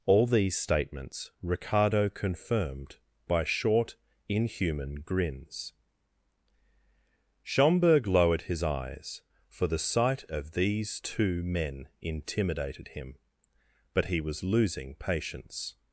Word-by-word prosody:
All 100 +5 +7
these 105 -7 +3
statements 65 -3 -2
Ricardo 105 +4 +2
confirmed 90 - -3 0.3
by - - +2
short, 115 +1 +2 0.3
inhuman 95 -10 -1
grins. 80 -2 -4 1.7
Schomberg 155 -2 +6
lowered 85 -3 +5
his 85 -2 -3
eyes, 70 -5 -4 0.3
for 90 - -2
the 80 -1 -1
sight 125 +9 +2
of 75 +1 -6
these 105 +5 0
two 90 -6 -1
men 80 -7 -3
intimidated 80 -2 -3
him; 65 - -12 0.8
but - - +2
he 85 -3 0
was 75 +1 -5
losing 95 - +1
patience. - - -5
90 Hz, 100 wpm, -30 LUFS, 75-105 Hz, 1.7 s, All